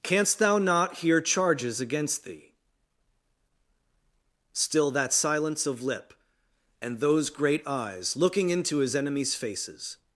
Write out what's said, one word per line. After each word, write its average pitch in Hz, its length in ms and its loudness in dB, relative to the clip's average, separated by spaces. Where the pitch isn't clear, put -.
Canst 196 360 2
thou 208 180 4
not 180 400 2
hear 165 240 4
charges 143 580 0
against 139 440 -4
Thee?" 82 300 -18
Still 147 380 2
that 131 220 0
silence 151 520 0
of 127 160 -2
lip, 127 320 -6
and 120 180 -6
those 147 300 2
great 147 380 0
eyes 107 480 -4
looking 180 340 2
into 175 280 0
His 135 180 0
enemies' 143 400 -2
faces. - 640 -8